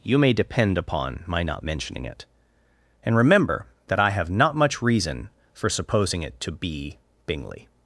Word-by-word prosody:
"You 130 Hz, +5 st, +2 dB
may 135 Hz, -3 st, +6 dB
depend 110 Hz, -3 st, +1 dB
upon 85 Hz, -, -4 dB
my 85 Hz, -1 st, -2 dB
not 75 Hz, -3 st, -5 dB
mentioning 75 Hz, -5 st, -6 dB
it." -, -, -13 dB, 0.8 s
"And 115 Hz, -, +1 dB
remember 115 Hz, -, +5 dB, 0.2 s
that 95 Hz, -, -1 dB
I 100 Hz, 0 st, +5 dB
have 100 Hz, -4 st, -2 dB
not 130 Hz, -, +3 dB
much 150 Hz, -3 st, +2 dB
reason 100 Hz, -, 0 dB, 0.2 s
for -, -, -2 dB
supposing 95 Hz, -5 st, 0 dB
it 70 Hz, -, -11 dB
to -, -, -5 dB
be 75 Hz, -5 st, -8 dB, 0.3 s
Bingley. -, -, -8 dB
100 Hz, 170 wpm, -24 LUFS, 80-115 Hz, 0.8 s, may